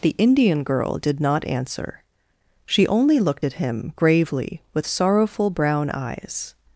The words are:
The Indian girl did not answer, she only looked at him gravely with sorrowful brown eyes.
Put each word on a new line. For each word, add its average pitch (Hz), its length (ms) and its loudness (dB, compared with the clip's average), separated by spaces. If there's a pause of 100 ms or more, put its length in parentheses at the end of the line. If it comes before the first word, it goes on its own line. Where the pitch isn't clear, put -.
The 160 160 0
Indian 226 460 4
girl 135 340 -2
did 147 220 -2
not 147 260 0
answer, - 580 -6 (640)
she - 220 2
only 269 320 2
looked 156 260 0
at 139 120 -4
him 127 420 -6
gravely 160 680 0 (100)
with 156 140 -4
sorrowful 208 680 0
brown 147 380 0
eyes. - 640 -8 (240)